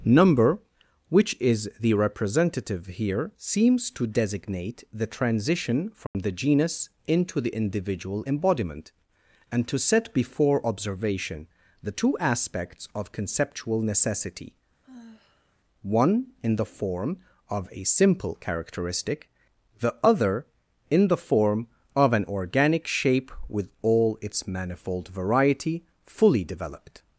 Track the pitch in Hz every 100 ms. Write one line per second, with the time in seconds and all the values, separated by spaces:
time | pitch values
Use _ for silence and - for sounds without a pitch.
0 | 113 135 190 131 113 202 _ _ _ _
1 | _ 170 214 - 127 113 107 - 113 104
2 | 104 - 104 123 170 147 - 92 92 90
3 | 104 98 180 _ - 202 233 254 - -
4 | 117 107 107 101 - 95 92 - - 107
5 | 107 - 120 110 107 175 - 120 202 -
6 | - 98 101 90 135 143 165 - - _
7 | - 165 180 151 117 110 107 101 95 92
8 | 95 101 127 147 190 151 90 73 - _
9 | _ _ _ _ _ 120 120 135 - 226
10 | 220 127 120 - 147 143 117 101 104 92
11 | 107 98 - 78 76 _ _ _ 104 -
12 | 247 - 156 120 - 92 87 - - 104
13 | 101 - 98 - 143 - - 110 110 101
14 | 110 104 95 - - _ _ _ _ 247
15 | 233 220 _ _ _ _ _ _ 101 110
16 | 143 220 262 _ 117 110 107 - 98 90
17 | 113 180 _ _ _ 101 92 - 95 220
18 | 196 185 92 - - 82 82 - 87 90
19 | - 143 - _ _ _ _ _ 117 -
20 | 220 208 104 104 - _ _ _ _ 165
21 | 202 175 - 120 104 107 117 _ _ 139
22 | 139 110 95 98 92 131 151 160 - -
23 | 135 131 131 - - 104 95 _ 110 113
24 | 113 110 104 - - 92 92 87 - 92
25 | 90 92 92 123 139 139 160 165 _ _
26 | _ - 220 123 80 87 82 - - -
27 | _